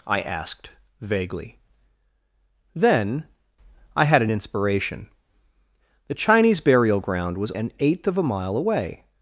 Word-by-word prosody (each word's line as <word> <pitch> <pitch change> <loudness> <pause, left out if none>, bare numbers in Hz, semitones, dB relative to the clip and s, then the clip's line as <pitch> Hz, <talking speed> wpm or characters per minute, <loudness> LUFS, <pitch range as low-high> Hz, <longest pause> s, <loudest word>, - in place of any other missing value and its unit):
I - - 0
asked, - - -8 0.3
vaguely. 100 -4 -6 1.1
Then 115 +9 +1 0.7
I 155 - +4
had 150 -3 +5
an 110 -1 0
inspiration. 100 -2 -3 1.0
The - - -5
Chinese 225 -3 +5
burial 120 -8 +4
ground 90 -1 -4
was 105 +2 -4
an 115 +1 -6
eighth 155 +8 0
of 195 -1 0
a 195 - +2
mile 95 - -3
away. 220 -1 -3
110 Hz, 125 wpm, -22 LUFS, 100-155 Hz, 1.1 s, had